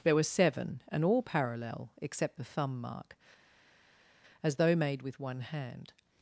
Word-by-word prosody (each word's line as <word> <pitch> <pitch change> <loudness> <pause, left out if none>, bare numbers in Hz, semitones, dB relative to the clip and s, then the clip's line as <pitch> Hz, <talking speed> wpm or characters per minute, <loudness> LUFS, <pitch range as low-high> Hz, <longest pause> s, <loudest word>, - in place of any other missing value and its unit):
There 165 -2 +7
were 155 - +6
seven; 165 -2 +3
and 155 - 0
all 230 +8 +6
parallel, 120 - -3
except 150 +1 -3
the 135 - -8
thumb 135 +2 -3
mark, 120 - -10 1.3
as 155 -3 +1
though 165 +2 +6
made 140 -5 +1
with 135 -1 -9
one 130 -2 -6
hand. 140 -1 -9
145 Hz, 155 wpm, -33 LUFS, 130-160 Hz, 1.3 s, There